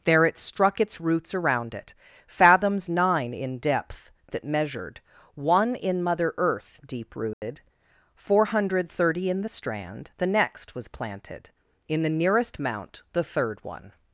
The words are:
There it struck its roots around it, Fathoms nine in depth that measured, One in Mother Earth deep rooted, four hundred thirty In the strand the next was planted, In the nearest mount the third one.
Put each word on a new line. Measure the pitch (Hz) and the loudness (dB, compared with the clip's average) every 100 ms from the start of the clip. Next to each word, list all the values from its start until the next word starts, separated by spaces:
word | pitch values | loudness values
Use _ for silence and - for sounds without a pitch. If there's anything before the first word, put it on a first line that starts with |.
There | - 160 | 4 4
it | 165 - | 4 2
struck | - - 196 - | -4 2 2 2
its | 208 - | -2 -2
roots | 165 165 - | 0 -2 -2
around | 190 165 123 117 | -2 0 0 -4
it, | 107 - - - - | -10 -14 -20 -20 -20
Fathoms | _ - 175 180 202 202 175 | _ 6 8 8 6 0 0
nine | 170 185 165 120 | 2 2 2 -2
in | 110 131 127 | -6 -6 -2
depth | 151 131 - - - _ _ | 0 0 -2 -18 -20 _ _
that | - | -8
measured, | 139 151 151 131 85 - _ - - | -4 -2 -2 -6 -10 -14 _ -20 -20
One | - 143 180 226 | -6 2 2 2
in | 247 190 185 | -2 -2 -2
Mother | 175 170 165 - | -2 0 -2 0
Earth | 175 107 - - 135 | 0 -2 -8 -20 -12
deep | 123 113 | -12 -10
rooted, | - 110 107 110 147 _ _ _ _ _ | -6 -6 -6 -10 -12 _ _ _ _ _
four | _ - 202 | _ 2 2
hundred | 214 214 196 185 170 | 4 2 0 0 -2
thirty | - 170 165 185 | 0 0 2 -2
In | 185 | -2
the | 208 | -4
strand | - - 107 90 113 - - | -6 -6 -8 -10 -14 -16 -4
the | 185 | 0
next | 208 185 - - | 2 0 -4 -10
was | 127 - | -10 -12
planted, | - 113 98 - - - _ _ _ - | -10 -10 -10 -12 -16 -18 _ _ _ -4
In | 156 | -2
the | 160 | 0
nearest | 160 175 214 240 - | 2 2 2 0 -4
mount | 139 107 92 - _ | -6 -6 -10 -16 _
the | 170 | -4
third | 160 160 117 104 | -2 -2 -2 -4
one. | 90 87 98 _ _ | -12 -14 -16 _ _